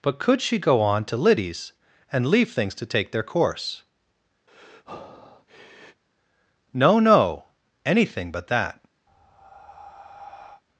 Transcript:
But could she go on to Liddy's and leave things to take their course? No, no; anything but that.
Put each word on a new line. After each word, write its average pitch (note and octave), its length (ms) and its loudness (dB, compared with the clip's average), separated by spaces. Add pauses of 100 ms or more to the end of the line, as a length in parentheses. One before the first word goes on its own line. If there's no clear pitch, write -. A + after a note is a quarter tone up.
But C#3+ 160 -2
could C4 240 0
she - 160 -4
go C#3 240 2
on G#2 240 0
to A#2 120 -6
Liddy's A#2 560 -2 (380)
and B2 160 -2
leave A3 240 2
things G2+ 240 -4
to - 100 -10
take G2+ 260 -4
their A2 120 -4
course? - 600 -4 (3000)
No, D#3 260 4
no; C#3 460 4 (400)
anything C3+ 460 0
but F2 180 -8
that. A#2 320 -4 (2000)